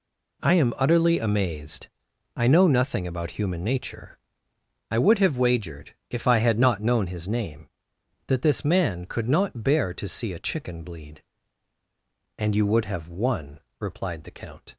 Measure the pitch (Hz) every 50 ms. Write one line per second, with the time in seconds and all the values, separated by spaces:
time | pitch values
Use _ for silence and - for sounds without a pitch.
0 | _ _ _ _ _ _ _ _ - - 180 180 135 120 117 - 131 139 170 170
1 | 165 170 170 165 - 104 104 104 98 87 80 76 73 71 - - - _ _ _
2 | _ _ _ _ _ _ _ - 120 123 143 175 190 170 135 123 135 - - 107
3 | 90 87 85 87 85 82 - - 104 95 90 85 87 107 135 127 - - - -
4 | - - - _ _ _ _ _ _ _ _ _ _ _ _ _ _ _ 110 117
5 | 135 190 226 196 196 180 139 123 123 123 123 120 95 85 71 71 - - _ _
6 | _ _ - 117 - 127 120 110 113 120 110 107 123 127 107 95 104 117 123 117
7 | 98 85 92 85 80 92 107 120 110 82 73 73 80 _ _ _ _ _ _ _
8 | _ _ _ _ _ - 135 127 - 156 139 - - 143 170 185 170 113 90 87
9 | 90 - - 120 110 117 135 175 202 175 _ 120 107 135 147 156 110 92 - -
10 | 104 95 - - - 104 90 82 - - - - - - 82 82 78 87 85 80
11 | 76 76 76 - _ _ _ _ _ _ _ _ _ _ _ _ _ _ _ _
12 | _ _ _ _ _ _ _ - 110 107 101 104 104 101 107 113 107 95 101 85
13 | 76 82 85 90 110 131 120 85 73 71 73 - _ _ _ _ 110 95 - -
14 | - 92 85 80 76 85 _ - - 80 73 76 _ - -